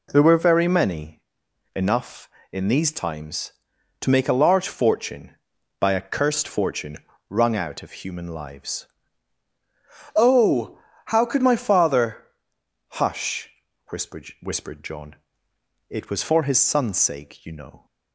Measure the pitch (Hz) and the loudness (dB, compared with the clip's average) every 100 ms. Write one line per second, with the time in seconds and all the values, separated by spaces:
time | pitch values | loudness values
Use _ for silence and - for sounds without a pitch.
0 | _ 143 151 165 170 165 175 180 117 80 | _ 4 6 6 4 4 2 2 0 -2
1 | 78 - _ _ _ _ _ 95 95 120 | -10 -16 _ _ _ _ _ -4 0 0
2 | - - - _ _ 95 98 131 165 - | -2 -20 -20 _ _ -6 0 0 -2 -4
3 | 85 78 78 78 - _ _ _ _ _ | -6 -6 -10 -10 -12 _ _ _ _ _
4 | - 131 131 127 156 190 - - 117 - | 0 2 2 2 2 2 -2 0 2 2
5 | - 71 76 _ _ _ _ _ 98 95 | -4 -12 -16 _ _ _ _ _ 0 0
6 | - - 147 147 - - 95 - 76 76 | -4 -2 -2 -2 -4 -2 -2 -4 -10 -14
7 | _ _ _ 101 117 107 82 71 85 - | _ _ _ 0 2 0 -4 -8 -16 -12
8 | 95 87 87 82 71 71 - - - _ | -10 -8 -8 -8 -10 -12 -12 -12 -12 _
9 | _ _ _ _ _ _ _ _ _ - | _ _ _ _ _ _ _ _ _ -20
10 | - 214 240 262 208 127 110 - _ _ | -2 4 6 6 4 2 -2 -14 _ _
11 | - 226 240 269 254 240 - 190 165 131 | 0 0 2 2 2 2 2 4 4 4
12 | 113 - _ _ _ _ _ _ _ - | 0 -4 _ _ _ _ _ _ _ -2
13 | 127 - - - - _ _ _ _ 87 | -2 -2 -8 -8 -12 _ _ _ _ -10
14 | - 82 - - 92 92 - 76 - 76 | -10 -12 -16 -12 -8 -6 -8 -14 -12 -12
15 | 76 - _ _ _ _ _ _ _ 110 | -12 -18 _ _ _ _ _ _ _ -10
16 | - 98 - 160 139 131 - 147 120 92 | -6 -6 2 2 2 0 2 0 0 -2
17 | - 71 73 - 82 78 69 - _ _ | -2 -4 -14 -16 -12 -12 -14 -18 _ _
18 | _ | _